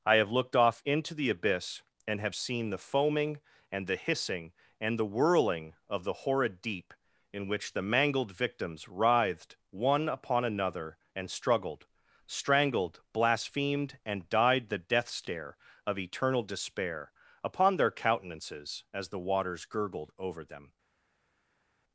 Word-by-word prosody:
I 110 - +8
have 110 -1 +5
looked 130 +1 +1
off 115 -2 +6
into 150 +3 0
the 145 -6 0
abyss 90 0 0 0.2
and 105 -1 -1
have 105 -3 -2
seen 120 -3 -2
the 95 - -4
foaming, 150 +6 +1 0.3
and 95 -1 -4
the 95 - +1
hissing, 90 - -2 0.3
and 110 +1 0
the 110 - +2
whirling 100 - +3
of 100 -3 -4
the - - -2
horrid 130 -9 +1
deep 100 -7 -6 0.4
in 100 -1 -6
which 105 +1 -3
the - - -1
mangled 130 0 +3
victims 80 -2 -4
writhed, 115 +5 +3
one 140 +9 +2
upon 125 -5 0
another, 95 -8 -2 0.2
and - - -6
struggled, - - 0 0.4
strangled, 140 - +2
blasphemed, 140 +5 +1
and 100 -5 -5
died 120 +1 +5
the 105 - -1
death 120 +7 +1
stare - - -6 0.3
of 100 -1 -1
eternal 125 +7 0
despair 100 - -5 0.3
upon 190 0 +4
their - - +4
countenances 85 -9 -3
as 100 -2 -6
the 100 - -6
waters 90 -1 -1
gurgled 105 -8 -5
over 90 -4 -7
them. 70 0 -17
110 Hz, 140 wpm, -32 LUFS, 95-130 Hz, 0.4 s, I